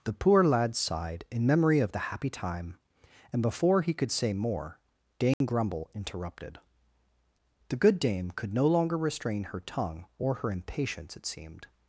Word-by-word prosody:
The 110 - -3
poor 190 - +7
lad 120 -7 +3
sighed 85 -6 -2
in 120 -1 -1
memory 155 +2 +6
of 105 -8 +1
the 100 -1 -4
happy 135 - -5
time, 85 -3 -7 0.5
and 120 -1 0
before 175 - +3
he 170 +1 0
could 135 -3 -2
say 120 -4 +1
more, 105 +3 -4 0.4
Dame 135 +2 +3
Grumble 110 -10 -2
interrupted. 90 -4 -9 1.1
The - - -3
good 200 - +6
dame 95 - -1
could 100 +3 -7
no 130 +5 +3
longer 165 +1 +3
restrain 145 -10 -3
her 95 +1 -8
tongue 85 -1 -6
or 130 +1 0
her 115 - -4
impatience, 95 - -6
it - - -21
seemed. 80 0 -9
115 Hz, 165 wpm, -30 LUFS, 90-145 Hz, 1.1 s, poor